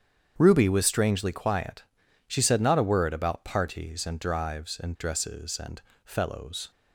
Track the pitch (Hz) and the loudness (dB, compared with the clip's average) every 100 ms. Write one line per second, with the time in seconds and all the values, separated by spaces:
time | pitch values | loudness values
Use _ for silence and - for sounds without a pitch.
0 | _ _ _ - 175 175 98 98 - - | _ _ _ 6 6 8 6 4 2 2
1 | 107 98 98 - 113 98 - - _ _ | 2 0 -4 -4 -2 -2 -4 -14 _ _
2 | _ _ _ - - 113 120 165 98 101 | _ _ _ -2 2 2 4 4 4 2
3 | 82 78 85 76 - 104 87 - 80 80 | 2 0 -4 -4 -4 -2 -2 -6 -10 -8
4 | 82 82 90 82 80 78 78 - 87 85 | -6 -4 -2 -2 -4 -6 -10 -8 -8 -6
5 | 82 80 - 71 80 - 76 - _ _ | -4 -4 -6 -8 -10 -10 -10 -14 _ _
6 | - - 92 - 67 - - _ _ | -8 -4 -4 -6 -10 -12 -12 _ _